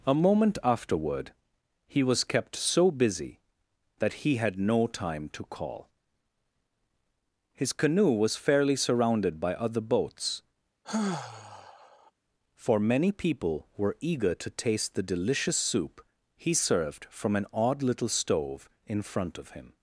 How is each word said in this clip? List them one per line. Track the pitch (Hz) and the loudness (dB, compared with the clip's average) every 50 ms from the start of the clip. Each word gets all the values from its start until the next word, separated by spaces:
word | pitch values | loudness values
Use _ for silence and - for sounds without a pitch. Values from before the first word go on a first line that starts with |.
| _ | _
A | 131 139 | 2 2
moment | 156 170 190 208 214 220 214 196 - - | 4 4 4 6 6 4 2 2 2 2
afterward | 123 120 - - - 98 82 78 76 71 67 65 - - _ _ _ _ _ _ _ _ _ _ | 0 0 0 0 -2 -2 0 0 -2 -2 -4 -6 -10 -16 _ _ _ _ _ _ _ _ _ _
he | _ - 143 | _ 0 2
was | 131 127 123 - - | 4 4 2 2 0
kept | - - 123 - _ - | 0 0 -2 -2 _ -8
so | - - - - 170 175 185 | -4 -4 2 4 4 4 4
busy | 151 127 123 110 90 78 71 62 - _ _ _ _ _ _ _ _ _ _ _ _ _ | 4 4 2 2 2 -2 -8 -10 -12 _ _ _ _ _ _ _ _ _ _ _ _ _
that | 107 107 - - - | -2 -2 -2 0 0
he | 151 139 | 0 2
had | 117 113 107 92 | 2 0 -2 0
no | 95 98 104 117 113 113 | 0 0 2 4 2 2
time | 117 - - 101 85 80 76 76 76 | 0 -2 -4 -4 -4 -4 -4 -8 -10
to | - - - | -10 -12 -12
call. | _ - - 82 67 - - - _ _ _ _ _ _ _ _ _ _ _ _ _ _ _ _ _ _ _ _ _ _ _ _ _ _ _ _ _ _ _ _ _ _ | _ -10 -8 -8 -8 -8 -10 -14 _ _ _ _ _ _ _ _ _ _ _ _ _ _ _ _ _ _ _ _ _ _ _ _ _ _ _ _ _ _ _ _ _ _
His | - 143 123 | -4 -4 -4
canoe | - - - 147 156 196 214 165 | 0 0 0 2 4 4 4 4
was | 120 104 107 110 - | 4 4 2 2 0
fairly | - - - 143 143 143 139 139 | 0 2 4 4 4 4 2 2
surrounded | 131 - - 127 120 117 117 117 110 95 90 78 78 | 0 0 0 2 2 4 2 2 2 0 0 -2 -2
by | 85 90 87 | -4 -4 -2
other | - 113 113 113 117 | -2 -4 -2 -2 -4
boats, | 110 110 127 107 80 - _ - - - - - _ _ _ _ _ _ _ _ _ - - 220 208 196 175 147 123 117 113 107 104 104 - - - - - - - - - _ _ - _ _ _ _ _ _ _ _ _ | 0 2 0 0 0 -2 _ -8 -8 -8 -8 -8 _ _ _ _ _ _ _ _ _ -6 -4 -2 -2 -2 -4 -6 -8 -12 -16 -18 -18 -18 -20 -20 -20 -20 -20 -20 -20 -20 -20 _ _ -20 _ _ _ _ _ _ _ _ _
for | _ - - 113 107 | _ 2 2 2 4
many | 104 110 120 131 165 202 | 4 2 2 2 2 0
people | 202 - - 170 143 - - 85 78 73 - _ _ | -2 0 -2 -2 -2 0 -2 -2 -2 -4 -8 _ _
were | - 101 101 - _ | -4 -2 -2 -2 _
eager | - 165 175 131 104 90 82 | -4 -4 -2 0 0 -2 -2
to | - - 101 | -2 -8 -10
taste | _ - - 120 107 107 - - _ | _ -4 -2 -2 -2 -2 -4 -4 _
the | 101 95 92 | -6 -4 -2
delicious | 95 87 90 110 135 - - 175 165 | -4 -2 -2 -2 -2 0 -2 -2 -2
soup | - - - - 104 78 - _ - - _ _ _ _ _ _ | -2 -2 -2 -2 -2 -2 -4 _ -20 -20 _ _ _ _ _ _
he | _ - 165 170 | _ -4 -2 -2
served | - - - 117 90 78 73 - - - - | 0 0 2 0 0 0 -4 -8 -12 -20 -20
from | - - - 107 104 | -16 -6 -2 0 0
an | 101 101 - | 0 -2 -4
odd | - 110 113 123 139 139 | -2 0 0 0 0 0
little | 139 123 120 - 123 110 | -2 -2 -2 -2 -4 -4
stove | - - - - 104 82 71 69 67 67 - - _ _ _ | -2 -4 0 0 0 0 0 -4 -8 -12 -14 -20 _ _ _
in | - 107 104 | -6 -4 -4
front | 101 - - 110 92 85 - | -4 -4 -4 -4 -4 -4 -8
of | - - - | -12 -16 -14
him. | - 73 62 62 _ _ | -16 -16 -18 -18 _ _